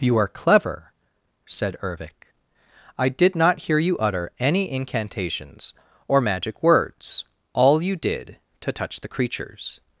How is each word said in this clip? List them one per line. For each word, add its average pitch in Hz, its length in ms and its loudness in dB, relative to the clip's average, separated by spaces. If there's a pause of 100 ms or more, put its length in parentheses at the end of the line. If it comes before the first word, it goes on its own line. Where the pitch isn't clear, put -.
"You 120 140 4
are 104 100 2
clever," - 640 0 (520)
said - 380 0
Ervic. 82 500 -10 (640)
"I 131 120 2
did 180 260 4
not 165 240 2
hear 156 180 0
you 165 220 0
utter 95 400 -2
any 170 320 0
incantations 107 1040 -6 (320)
or 139 140 4
magic 104 420 -2
words. 139 640 0 (280)
All 143 300 4
you 190 120 -2
did 80 420 -6 (240)
to - 100 -4
touch - 300 -8
the 104 60 -12
creatures." - 760 -6 (180)